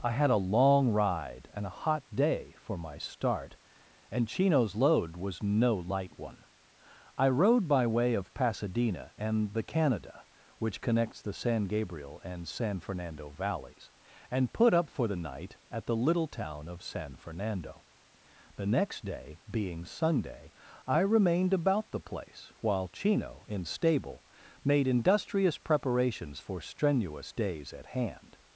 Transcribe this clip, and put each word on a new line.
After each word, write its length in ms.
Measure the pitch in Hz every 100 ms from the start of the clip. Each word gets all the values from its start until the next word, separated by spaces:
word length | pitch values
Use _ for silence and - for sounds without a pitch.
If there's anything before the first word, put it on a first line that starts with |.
I 80 | 120
had 200 | 117 147
a 160 | 110 92
long 420 | 110 135 139 131
ride 580 | 104 101 85 69 60 -
and 100 | -
a 140 | 101 -
hot 260 | - 156 -
day 440 | 107 151 139 69 -
for 180 | -
my 220 | 92 80 76
start, 600 | - - 131 98 69 - _ - - - -
and 180 | 123 117
Chino's 460 | - 196 151 110
load 420 | 101 139 147 85
was 280 | 85 98 87
no 320 | 101 104 123
light 420 | 101 87 95 92 -
one. 260 | 80 - - _ _ _ - - - -
I 100 | 131
rode 380 | 127 196 247 165
by 180 | 139
way 300 | 120 113 123
of 180 | 110 92
Pasadena 800 | - 127 107 101 98 120 82 65 -
and 360 | 110 110 107
the 100 | 107
Canada 600 | - 160 156 101 - - - _ - -
which 240 | 113 -
connects 400 | - 113 113 -
the 120 | 107
San 320 | - 120 113
Gabriel 540 | 98 104 104 85 71 78
and 240 | 92 90 85
San 320 | - 113 95
Fernando 500 | - 92 87 78 73
Valleys, 580 | 76 98 85 65 - - _ - - -
and 240 | 131 127
put 220 | - 233
up 160 | 175 165
for 160 | - 117
the 80 |
night 420 | 90 78 67 90 - _
at 160 | 113 -
the 80 |
little 320 | 113 131 170 160
town 400 | - 82 76 78
of 160 | 87
San 320 | - 95 76
Fernando. 680 | 67 - 85 107 98 71 - _ _ _ _ _ - - -
The 100 | 101
next 360 | 127 196 -
day 340 | 98 69 65 80 -
being 360 | 107 98 85
Sunday 680 | 87 - 160 147 73 60 - - - - -
I 140 | 143
remained 520 | 196 220 185 170 185
about 380 | 185 170 202 -
the 100 | 98
place, 520 | - 80 - - - -
while 260 | 110 95 92
Chino, 580 | - 208 175 65 62 -
in 180 | 101
stable, 600 | 87 - 165 147 71 65 _ - - -
made 240 | 139 143 131
industrious 720 | 123 139 202 - 196 190 -
preparations 800 | - 147 135 123 127 - 76 71
for 200 | - 92
strenuous 720 | - - 147 139 92 73 67
days 380 | - 101 80 71
at 160 | 71 -
hand. 500 | 127 113 64 - - _